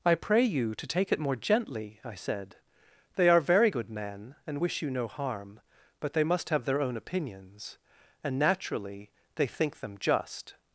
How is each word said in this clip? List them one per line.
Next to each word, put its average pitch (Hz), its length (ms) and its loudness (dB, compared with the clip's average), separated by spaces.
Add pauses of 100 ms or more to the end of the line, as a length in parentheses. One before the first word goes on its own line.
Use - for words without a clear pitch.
"I 170 120 6
pray 214 260 2
you 139 340 0
to - 120 -10
take 190 240 0
it - 80 2
more 143 160 0
gently," 113 680 -2
I 113 120 -8
said; 101 400 -6 (640)
"they 175 120 6
are 170 100 8
very 180 300 4
good 120 240 -2
men, 104 460 -8 (100)
and 147 160 -2
wish 170 220 -2
you 147 80 -2
no 127 180 -2
harm. 107 540 -6 (400)
But 143 100 -4
they 156 120 2
must 165 260 0
have 143 160 0
their 139 160 2
own 123 160 -2
opinions; 104 800 -8 (440)
and 131 160 -2
naturally 107 720 -2 (260)
they 143 120 2
think - 320 -2
them 104 180 -8
just." - 580 -2 (180)